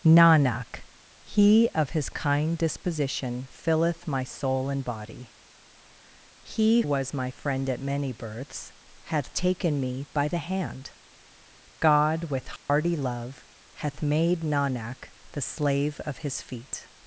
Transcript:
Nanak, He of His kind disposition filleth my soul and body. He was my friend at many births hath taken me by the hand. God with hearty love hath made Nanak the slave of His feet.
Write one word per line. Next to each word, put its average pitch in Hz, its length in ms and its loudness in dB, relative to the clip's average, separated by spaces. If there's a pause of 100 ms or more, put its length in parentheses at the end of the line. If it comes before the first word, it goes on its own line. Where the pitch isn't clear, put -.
Nanak, 160 760 6 (420)
He 214 520 4
of 151 160 0
His 151 180 -2
kind 151 480 -2
disposition 139 920 -4
filleth 165 560 0
my 135 160 -2
soul 131 460 -4
and 139 140 -2
body. 117 480 -10 (1080)
He 220 400 2
was 139 320 -2
my 127 180 -4
friend 135 380 -4
at 123 120 -2
many 139 320 -4
births 117 600 -10 (300)
hath - 300 -4
taken 170 480 0
me 131 320 -4
by 147 160 0
the 170 100 -2
hand. 147 540 -6 (880)
God 156 500 2
with 131 160 -4
hearty 156 480 0
love 127 500 -6 (300)
hath - 260 -6
made 165 420 2
Nanak 131 680 -2 (220)
the 143 80 -4
slave 143 680 -2
of 143 120 -6
His - 220 -6
feet. - 460 -10 (200)